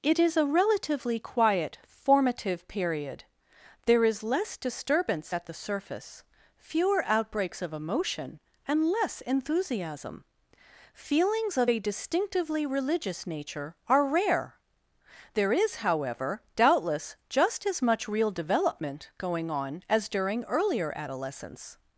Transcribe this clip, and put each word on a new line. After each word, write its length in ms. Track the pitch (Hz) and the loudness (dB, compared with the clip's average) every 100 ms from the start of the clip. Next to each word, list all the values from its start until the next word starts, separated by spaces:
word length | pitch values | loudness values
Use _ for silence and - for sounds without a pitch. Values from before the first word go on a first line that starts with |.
It 140 | 285 330 | 2 4
is 180 | 339 | 4
a 120 | 320 285 | 4 2
relatively 720 | 320 415 415 - 285 240 233 | 4 4 2 0 -2 -2 -4
quiet, 580 | - - 220 190 156 - | -4 2 4 4 -2 -8
formative 800 | _ - - 277 262 240 202 175 - | _ -6 4 6 4 0 -4 -4 -6
period. 560 | 214 175 156 143 127 - _ _ - - - | -4 -2 -2 -6 -10 -16 _ _ -20 -20 -4
There 180 | - 233 | 4 6
is 200 | 226 208 | 6 2
less 340 | 214 277 440 - | -2 -2 -2 -4
disturbance 760 | 254 - - 311 359 165 - | -6 -6 0 0 2 -4 -4
at 140 | 175 - | -6 -6
the 60 | |
surface, 720 | 160 - 202 - 110 - - _ _ _ _ | -12 -6 -6 -6 -10 -10 -20 _ _ _ _
fewer 460 | - 311 370 392 | -4 0 2 2
outbreaks 560 | - 220 220 214 185 - | 2 0 0 -4 -4 -4
of 120 | 170 | -6
emotion, 680 | 151 156 240 370 - 135 160 _ _ | -6 -2 -2 -2 -6 -8 -12 _ _
and 280 | - 311 320 | -2 2 2
less 260 | 427 349 - | 2 -2 -4
enthusiasm. 1000 | - 269 254 330 381 226 165 147 113 78 _ _ _ _ - - - | -2 -2 0 -2 0 -4 -4 -8 -10 -12 _ _ _ _ -20 -20 -20
Feelings 640 | - - 294 370 440 440 262 | -20 0 2 4 2 0 2
of 120 | 240 | 2
a 140 | 233 | 2
distinctively 840 | 208 202 - 339 403 370 320 311 294 | -2 -6 -2 -2 0 -2 0 -2 0
religious 600 | 269 262 330 202 175 - | -2 0 0 -2 -6 -6
nature 480 | 156 147 151 147 - - | -6 -6 -8 -8 -12 2
are 160 | 269 | 4
rare. 520 | 277 320 403 151 120 _ _ _ _ _ _ - - - | 4 2 2 0 -2 _ _ _ _ _ _ -20 -6 -2
There 160 | 196 | 2
is, 240 | 277 427 - | 2 0 0
however, 680 | 214 160 135 117 131 208 _ - | 0 0 -2 -4 -4 -6 _ 4
doubtless 600 | 240 330 165 151 - - _ | 6 6 2 -4 -6 -18 _
just 340 | 262 381 - | 2 2 2
as 160 | 403 349 | -4 0
much 280 | 240 226 - | 0 0 0
real 240 | 208 220 | 0 0
development 800 | 175 156 226 392 - 151 147 - _ | 0 0 2 2 -2 -8 -8 -16 _
going 320 | 180 170 165 | -4 -2 -2
on 320 | 147 135 160 - | -4 -4 -8 0
as 200 | 220 202 | 0 2
during 360 | 196 190 226 - | -2 -2 -2 -2
earlier 460 | 262 415 254 156 - | 0 0 0 -2 -4
adolescence. 840 | 147 131 135 - 82 - - - _ | -8 -6 -8 -8 -14 -14 -18 -20 _